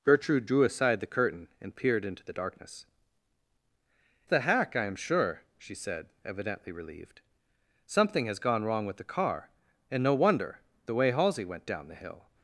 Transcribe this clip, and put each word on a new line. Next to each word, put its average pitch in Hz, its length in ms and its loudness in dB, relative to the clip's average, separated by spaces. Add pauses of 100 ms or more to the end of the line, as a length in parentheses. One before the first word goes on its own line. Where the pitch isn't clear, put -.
Gertrude 143 440 4
drew 131 180 4
aside 117 380 2
the 101 60 -8
curtain 85 420 -2 (120)
and 98 140 -12
peered 113 300 0
into 95 180 -8
the - 80 -12
darkness. - 540 -10 (1400)
"The 156 160 2
hack, 190 340 2
I 113 120 0
am 98 100 -6
sure," 120 480 -2 (140)
she - 180 -14
said, 85 320 -8 (160)
evidently 98 480 -8
relieved. 80 480 -14 (640)
"Something 202 400 2
has 104 140 -4
gone 113 240 2
wrong 110 200 0
with 98 120 -6
the - 80 -16
car, 127 460 -4 (380)
and 131 140 -2
no 139 120 4
wonder, 139 460 2 (260)
the 117 100 -4
way 127 160 4
Halsey 151 320 0
went 87 220 -10
down 80 200 -6
the 82 80 -16
hill." 85 320 -12 (180)